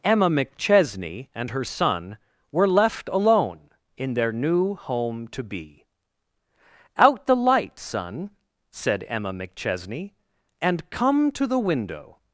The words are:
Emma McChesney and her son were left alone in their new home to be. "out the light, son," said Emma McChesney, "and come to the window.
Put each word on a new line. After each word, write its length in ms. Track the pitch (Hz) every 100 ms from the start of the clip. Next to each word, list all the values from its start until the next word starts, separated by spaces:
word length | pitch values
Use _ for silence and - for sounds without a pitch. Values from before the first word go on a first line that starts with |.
Emma 260 | 185 220 180
McChesney 960 | 151 135 - - 202 147 98 85 95 127
and 180 | 117 120
her 140 | 123
son 540 | 120 - 165 87 87 107 _ _ _
were 160 | 151 196
left 420 | 185 214 - -
alone 600 | 190 208 226 113 80 147 _ _ -
in 160 | 135
their 180 | 120 117
new 440 | 113 147 175 190 202
home 520 | - 123 120 117 113
to 160 | -
be. 420 | 110 98 78 73 _ _ _ _ _ _ _ _ _ _ _ -
"out 300 | 240 254 -
the 100 | 254
light, 420 | 247 262 95 -
son," 520 | - 107 87 117 202 _ _ _ _
said 320 | - 131 101 -
Emma 240 | 110 101
McChesney, 800 | 95 92 - 110 92 87 127 196 _ _ _ _ _
"and 280 | 175 175 -
come 420 | - 254 285 294
to 140 | - 269
the 140 | 254
window. 600 | 202 143 95 76 - - _